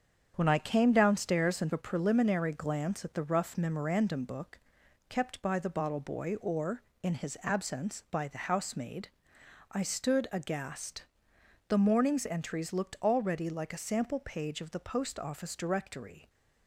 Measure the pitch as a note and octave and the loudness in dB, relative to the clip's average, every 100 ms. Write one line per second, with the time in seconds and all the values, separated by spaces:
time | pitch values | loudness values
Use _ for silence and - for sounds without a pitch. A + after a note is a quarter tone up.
0 | _ _ _ - E3 D3+ - A3+ A#3+ A3+ | _ _ _ 0 4 4 4 6 8 8
1 | G#3 G3+ - F3 E3+ F3+ D#3+ D#3+ - F3 | 8 4 2 4 4 2 -2 -2 -2 0
2 | F3+ A#3 A3+ F3+ E3 D3+ D3+ D3 D#3 G3+ | 4 4 4 2 0 -2 -2 0 -2 -4
3 | F3 - D3 E3 E3+ - E3 D#3 D3+ F#3 | -4 -4 0 0 0 -2 -2 0 0 2
4 | G#3+ C#3+ B2 C3 E3 - _ _ _ _ | 2 0 -4 -8 -10 -16 _ _ _ _
5 | _ - B3 - F#3+ F#3 F3+ E3 D3+ D3 | _ -4 -4 -4 -2 -2 -2 -2 -2 -4
6 | C#3+ C3 D3+ G#3+ - D#3+ D#3 - _ _ | -4 -6 -4 -4 -2 -2 -2 -6 _ _
7 | F3+ D#3 D3 - F3+ G3 - C3 F#3 - | -4 -2 -4 -6 -2 -2 -2 -4 -6 -8
8 | _ D#3+ C#3+ - - F#3 - - A#2 C#3 | _ -4 -4 -6 0 0 0 -6 -6 -8
9 | - _ _ - - - - G3+ F#3+ - | -10 _ _ -20 -20 -20 -8 -4 -2 0
10 | B3+ C4 - F#3 D#3 D3+ C#3 D3 - - | 2 2 2 -6 -4 -6 -6 -8 -10 -12
11 | - _ _ _ _ _ _ G3+ G3+ A3+ | -18 _ _ _ _ _ _ 4 6 6
12 | C4+ D4 - E3+ - E3 E3 F#3 F#3+ - | 4 2 -2 -4 -4 -4 -2 -2 -4 0
13 | G#3 B3+ G3 E3 E3 E3 D#3 E3 - G#3+ | 2 2 0 -2 -2 -4 -6 -8 -2 -2
14 | A#3+ C#4 - E3+ D3+ D3+ D#3+ F3 - F3 | 0 -4 -4 -6 -6 -6 -8 -8 -4 -4
15 | F3+ - D3 D3 F3 - E3+ F#3+ - C#3 | -4 -6 -8 -8 -10 -6 -2 -2 -2 -12
16 | G#2+ - - _ _ _ | -12 -16 -20 _ _ _